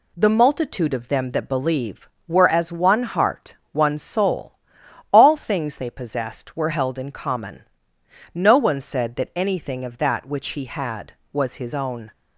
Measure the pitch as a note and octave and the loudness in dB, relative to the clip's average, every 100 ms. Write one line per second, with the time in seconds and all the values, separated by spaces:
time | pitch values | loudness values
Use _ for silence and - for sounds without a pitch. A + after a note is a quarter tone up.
0 | _ - G#3 A3 B3 D4 D4+ - D#3 C3 | _ 0 2 6 4 4 -6 -2 -2 -2
1 | A#2+ C#3 B2+ B2+ A2+ C3 D3 D#3 A2+ - | -2 -2 0 -4 -2 -2 0 -2 -4 -8
2 | - _ - E3+ F3+ E3+ E3+ E3+ F3+ A3 | -20 _ -2 4 4 4 0 0 2 2
3 | A#3+ G3 A2 - - - _ D3 D3+ D3 | 0 0 0 -2 -14 -16 _ 0 0 0
4 | - - G3 E2+ - _ _ _ - - | -4 0 0 0 -8 _ _ _ -20 -20
5 | _ G#3+ C#4 D#4 - F#3+ D3+ - B2 - | _ 8 8 6 -2 -2 -2 -6 -8 -8
6 | A#2+ A#2+ A2+ - - - D#3+ D3+ C3 B2+ | -6 -6 -4 -8 -8 -4 -4 0 -2 -4
7 | C#3 - D3 B2 G2+ C#2 _ _ _ _ | -10 -8 -6 -4 -6 -14 _ _ _ _
8 | _ - - E3+ F#3+ C4 A3+ C#3 - C3 | _ -20 -12 2 6 6 4 0 -2 -2
9 | A#2 A#2+ B2 F3 G3 F#3 - B2+ B2+ A#2 | -2 -4 -4 -2 -2 -4 -6 -8 -8 -2
10 | C#3+ - C3 C#3+ - D3 B2+ D#3 B2+ A2 | -2 -2 -4 -6 -6 -8 -8 -6 -6 -8
11 | D#2 _ _ C#3+ C3 - A#2+ C#3+ C3+ A#2+ | -12 _ _ -4 -4 -4 -6 -4 -4 -6
12 | A2 _ _ | -12 _ _